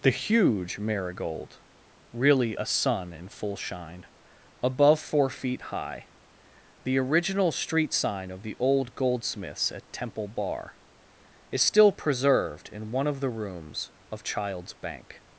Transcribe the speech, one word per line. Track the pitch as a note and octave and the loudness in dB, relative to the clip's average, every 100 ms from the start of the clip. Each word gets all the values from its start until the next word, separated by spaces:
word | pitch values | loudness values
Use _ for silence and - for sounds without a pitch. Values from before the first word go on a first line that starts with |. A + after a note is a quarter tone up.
The | C3+ | 4
huge | - - A3+ E3+ G#2 F2 - | 2 2 4 6 4 -2 -4
marigold | G#2+ G#2 F2+ F#2 F2 D#2 D2+ - - - _ _ - | -2 -2 -2 -4 -4 -4 -8 -14 -20 -20 _ _ -12
(really | A#2+ C3+ C#3 A#2 - | 2 4 6 4 -2
a | G#2+ | -2
sun | - C#3 G#2+ F2+ | 0 0 0 -4
in | D#2+ F2 | -10 -12
full | - G#2 G2 | -6 -6 -4
shine), | - F2+ E2 F2 - - - - - - | -6 -8 -10 -14 -16 -20 -20 -20 -20 -4
above | B2+ B2+ D3 D#3 | -2 6 6 6
four | - D3+ C3+ | 2 2 2
feet | - B2+ B2+ - | 0 -4 -4 -4
high, | F#2 D2 B1+ - - - - - - - - C3 | -6 -6 -8 -14 -20 -20 -20 -20 -20 -20 -8 0
the | C3 | 0
original | C3 D#3+ E3+ G3 F3+ | 2 0 2 2 2
street | - - D#3+ D3+ | 0 -2 0 0
sign | - A#2+ G2 F#2 | 0 -2 -2 -6
of | F#2+ | -6
the | A2 - | -8 0
old | C3 C#3 C3 - | 2 2 0 0
goldsmiths | B2+ B2 - G#2+ E2+ D2 - | 0 0 -4 -6 -8 -4 -4
at | - - | -4 -12
Temple | - B2 A2 G#2 | -8 -8 -6 -6
Bar, | G#2+ G2 B1+ G1+ - - - - - - - - | -4 -2 -4 -8 -16 -20 -20 -20 -20 -20 -20 -6
is | B2+ | -2
still | - G#3+ G#3 | 4 6 6
preserved | G3+ D#3 B2+ C3+ B2 F2 D2 - | 6 -2 2 4 4 2 -6 -12
in | G#2 G#2+ | -10 -4
one | B2 D3 | -2 -2
of | C#3 | -2
the | C3+ | -4
rooms | A2+ G2+ F2 D#2 - - - - | -2 -6 -6 -8 -8 -8 -14 -12
of | A2 | -8
Child's | - - G2+ F#2 F2+ | -6 -4 -2 -4 -8
bank. | - E2+ C#2 - - - | -10 -8 -8 -14 -20 -20